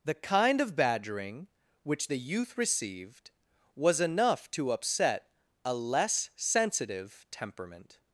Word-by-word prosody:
The 155 - -1
kind 210 - +3
of 215 - -3
badgering 105 - -1 0.4
which 150 0 -2
the 140 -2 -2
youth 210 - -4
received 105 - -2 0.4
was 170 +4 +4
enough 205 +8 +2
to 145 -7 -2
upset - - 0 0.3
a 125 0 -2
less 120 - +1
sensitive 160 - -1
temperament. 95 -6 -12
145 Hz, 120 wpm, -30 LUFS, -, 0.4 s, was